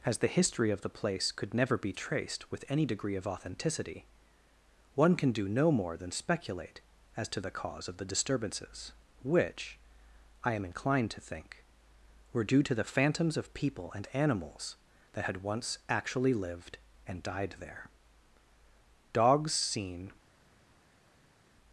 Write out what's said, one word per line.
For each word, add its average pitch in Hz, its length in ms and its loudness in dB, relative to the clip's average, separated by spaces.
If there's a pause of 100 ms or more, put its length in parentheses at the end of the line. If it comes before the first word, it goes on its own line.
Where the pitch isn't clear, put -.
As 113 140 0
the 120 100 2
history - 440 2
of 98 100 -2
the - 80 -4
place - 420 -2
could 104 220 -6
never 123 240 2
be 95 160 -2
traced - 580 -4
with - 180 -8
any 147 160 2
degree 101 300 -2
of 92 120 -4
authenticity, 92 800 -4 (880)
one 170 200 8
can 135 160 4
do 107 160 0
no 135 240 4
more 90 240 2
than 90 160 -8
speculate - 680 -4 (340)
as 113 140 -4
to - 120 -4
the 92 100 -6
cause - 360 -8
of 90 100 -8
the 98 80 -6
disturbances, - 880 -4 (280)
which, 131 580 0 (640)
I 120 100 2
am 101 120 0
inclined 117 460 0
to - 100 -12
think, - 440 -12 (680)
were 120 100 2
due 131 200 6
to 139 100 0
the 107 100 2
phantoms 151 540 2
of - 160 -6
people 90 400 -4
and 101 200 -10
animals 127 640 0 (360)
that 104 120 -2
had 95 180 -4
once 104 340 -4 (100)
actually 127 460 2
lived 87 460 -4 (260)
and 90 180 -8
died 95 360 -4
there. - 320 -12 (1200)
Dogs 139 400 6
seen 92 600 -4 (1600)